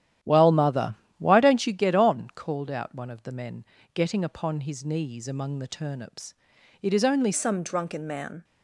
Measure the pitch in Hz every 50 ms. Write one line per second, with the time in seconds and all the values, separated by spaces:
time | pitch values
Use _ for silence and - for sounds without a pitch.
0 | _ _ _ _ _ - 151 156 165 165 165 156 147 143 127 135 - 110 110 _
1 | _ _ _ _ 165 165 190 226 240 277 269 233 - 247 196 185 202 190 170 190
2 | 226 226 156 117 113 123 _ - - - 151 139 143 139 139 123 117 - - 131
3 | 123 123 120 110 _ 135 131 123 123 117 117 117 - _ _ _ _ _ _ -
4 | 170 170 - 202 180 156 _ - - 160 156 151 135 156 147 123 135 151 156 165
5 | 160 135 117 120 113 131 135 139 135 139 143 139 131 - - - 156 147 139 127
6 | 113 - _ - - - _ _ _ _ _ _ _ _ _ _ - 196 190 208
7 | 214 262 277 277 254 208 185 - - 240 208 180 165 - - 175 175 170 - 156
8 | 156 156 147 143 143 - - 165 165 _ _ _